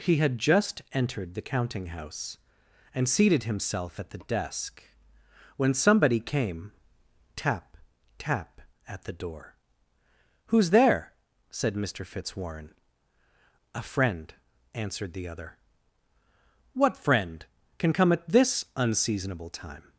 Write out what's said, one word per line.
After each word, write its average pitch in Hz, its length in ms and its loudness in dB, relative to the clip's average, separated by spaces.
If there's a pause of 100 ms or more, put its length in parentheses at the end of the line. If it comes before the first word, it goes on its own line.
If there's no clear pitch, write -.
He 170 160 2
had 139 220 0
just 180 420 2 (120)
entered 107 420 -4
the 104 80 -6
counting 117 440 -4
house, 80 500 -10 (580)
and 127 120 0
seated 180 360 4
himself 101 580 -6
at - 120 -12
the 98 80 -12
desk, - 640 -6 (760)
when 135 160 2
somebody 143 480 6
came, 98 500 -4 (640)
tap, - 400 -4 (420)
tap, - 440 -6 (260)
at 98 160 -12
the 104 80 -8
door. 82 440 -12 (920)
"Who's 208 240 4
there?" 196 460 4 (340)
said 104 260 -2
Mister 98 300 -4
Fitzwarren. 80 680 -10 (1000)
"A 117 80 -6
friend," 98 540 -2 (380)
answered 104 380 -6
the 90 160 -8
other. 82 300 -12 (1120)
"What 262 240 2
friend 92 500 0 (320)
can 160 140 2
come 175 220 4
at 160 160 -4
this 254 340 4 (140)
unseasonable 98 720 -2
time?" 78 340 -14 (160)